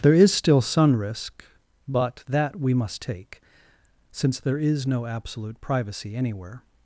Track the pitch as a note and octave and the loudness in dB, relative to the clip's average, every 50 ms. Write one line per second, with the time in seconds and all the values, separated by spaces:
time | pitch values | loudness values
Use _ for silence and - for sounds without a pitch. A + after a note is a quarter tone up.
0 | - C#3+ D#3 E3 G3 G3 - - - E3+ D3+ C3+ A#2+ - - D#3+ D#3 D3 B2+ A2 | 6 6 8 8 6 6 4 0 2 4 4 4 4 2 2 4 4 4 4 2
1 | G2+ G2+ A2+ - - - _ - - _ _ _ _ _ _ _ _ - C3+ B2+ | 0 -6 -8 -10 -14 -16 _ -20 -20 _ _ _ _ _ _ _ _ -4 -2 -2
2 | B2+ A#2+ - - - - C3 D3 D3+ C3+ - G3+ C#3 C3 B2+ B2 A#2 G2+ - - | -2 -2 -6 -12 -8 -4 -2 -2 -2 -2 -4 -2 0 0 2 0 0 -2 -8 -10
3 | - - G#2 F2 G2+ _ - _ _ _ _ _ _ _ _ _ _ _ _ _ | -10 -10 -10 -10 -12 _ -20 _ _ _ _ _ _ _ _ _ _ _ _ _
4 | _ _ - - - C3+ B2+ - - C3+ C3 D3+ D#3 D3+ D3+ C#3+ B2+ C3+ C3 A#2+ | _ _ -6 -2 0 0 0 0 -4 -4 -2 0 0 -2 -2 0 -2 -2 -2 -2
5 | A#2 A#2 A2+ A2+ - - - A#2 G#2+ A2 A2+ _ - - C#3 B2+ A2+ G#2 G2 - | -4 -6 -8 -8 -10 -10 -12 -10 -10 -10 -12 _ -6 -4 -2 -2 -2 -4 -10 -12
6 | - G#2 G#2 B2 B2+ A#2+ G#2+ F#2+ F2+ F2+ A#2 B2+ _ _ _ _ _ | -12 -10 -6 -4 -4 -4 -4 -8 -12 -14 -16 -18 _ _ _ _ _